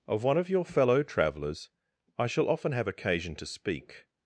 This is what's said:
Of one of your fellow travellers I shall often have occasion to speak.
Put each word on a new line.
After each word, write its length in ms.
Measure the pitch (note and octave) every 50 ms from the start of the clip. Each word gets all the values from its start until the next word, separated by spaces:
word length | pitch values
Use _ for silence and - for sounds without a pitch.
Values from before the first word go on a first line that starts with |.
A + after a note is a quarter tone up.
| _
Of 160 | - A2 G#2+ A2+
one 140 | C3+ C#3+
of 120 | E3+ F3+ F3+
your 160 | F#3+ F#3 E3+
fellow 380 | - - D3+ C3 B2 B2 C#3 D3
travellers 640 | - - - D#2+ D#2 C#2+ D2+ C#2+ D2 D#2 - - _ _ _ _ _ _ _ _ _ _
I 100 | - A#2+
shall 220 | A#2+ - D#3+ D3+ -
often 220 | D#3 - - E3
have 160 | C3+ A#2+ G#2+
occasion 480 | G2 F#2 - - G#2 F2+ E2+ E2+ E2+ D#2
to 100 | - D#2+
speak. 640 | - - - _ G#2 E2+ C2+ - - - - _ _ _ _ _